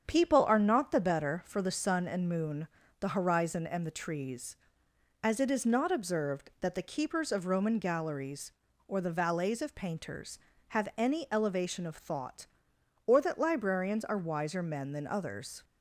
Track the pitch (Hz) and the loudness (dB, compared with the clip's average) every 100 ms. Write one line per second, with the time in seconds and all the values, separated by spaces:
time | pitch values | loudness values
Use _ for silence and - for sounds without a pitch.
0 | - 311 339 294 - 220 208 233 285 277 | 2 2 6 6 6 6 6 4 4 2
1 | 180 165 147 170 - 208 185 - 202 180 | 2 2 0 -4 -4 -4 -2 -2 0 0
2 | 180 180 175 170 156 147 156 _ _ _ | 0 -2 -2 0 -2 -4 -8 _ _ _
3 | 196 165 180 170 165 175 165 175 165 - | -4 0 2 2 0 -2 -4 -4 -6 -8
4 | - 151 131 123 - - _ _ _ _ | -8 -6 -6 -8 -12 -16 _ _ _ _
5 | _ _ 220 220 262 226 226 247 339 349 | _ _ 0 2 2 2 4 2 2 0
6 | 180 170 143 139 - _ 185 185 180 - | 0 -2 0 -4 -8 _ -4 -4 -6 -4
7 | 302 330 302 208 180 185 208 226 180 170 | -2 -2 -2 -2 0 2 2 0 0 -2
8 | 160 143 135 143 - _ _ _ - 196 | -2 -6 -8 -10 -14 _ _ _ -6 -2
9 | 180 165 170 170 190 226 302 - 185 160 | -2 0 2 2 0 0 -4 -6 -6 -6
10 | - - - - _ _ _ 220 196 - | -8 -10 -12 -18 _ _ _ -4 -4 0
11 | 240 320 - 220 214 185 180 - 170 - | 0 0 -2 0 0 0 -2 -4 -8 -10
12 | - 147 123 - - _ _ _ _ _ | -8 -6 -6 -12 -20 _ _ _ _ _
13 | - 262 277 - 320 320 202 185 185 214 | 6 6 6 0 0 2 0 0 0 -2
14 | - 208 165 151 151 185 170 143 139 147 | -2 -4 -2 -2 -2 -2 -4 -4 -4 -6
15 | 147 208 170 101 - - _ _ | -4 -4 -4 -8 -10 -14 _ _